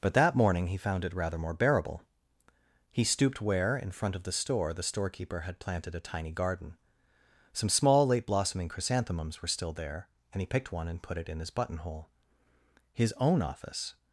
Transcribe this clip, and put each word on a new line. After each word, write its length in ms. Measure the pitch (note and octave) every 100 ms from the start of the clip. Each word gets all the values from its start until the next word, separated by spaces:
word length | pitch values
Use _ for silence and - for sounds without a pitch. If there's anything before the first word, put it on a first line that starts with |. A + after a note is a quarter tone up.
But 140 | G2
that 220 | B2+ E3
morning 320 | B2+ G#2+ F2 F2+
he 100 | F#2+
found 280 | G#2 F#2+
it 80 | F2
rather 240 | F2+ E2 D#2+
more 160 | E2
bearable. 480 | E2 B2+ B2+ - D2+ _ _ _ _ _ _ _ _ _
He 120 | -
stooped 380 | A2+ - C3+ -
where, 360 | G#2 F#2+ F#2+ C3
in 140 | G2
front 240 | - G#2
of 80 | F#2
the 80 | F#2
store, 420 | - - B2 D#2+
the 100 | E2
storekeeper 580 | - - G2 - F#2 E2+
had 180 | D#2+ F2
planted 340 | - F2 E2
a 60 | E2
tiny 320 | - E2+ D#2+
garden. 460 | E2 F2+ F2+ D2+ D#2+ _ _ _ _ _ _ _
Some 160 | - G#2+
small 380 | - C#3+ C#3 C#3
late 180 | B2
blossoming 440 | - G2 G2 F#2 E2+
chrysanthemums 720 | - - B2+ A#2 E2+ D#2 -
were 60 | -
still 260 | - E2+
there 340 | D#2+ D2+ D#2 - _ _
and 100 | G2
he 60 | F#2
picked 240 | C3+ C3+
one 160 | E2+ E2
and 140 | E2+
put 160 | - E2
it 120 | E2
in 100 | D#2+
his 120 | E2
buttonhole. 560 | - - E2 E2 D#2+ D#2+ _ _ _ _ _ _ _ _
His 200 | - A2+ -
own 220 | E3 E3+
office 540 | D2+ - - - - - _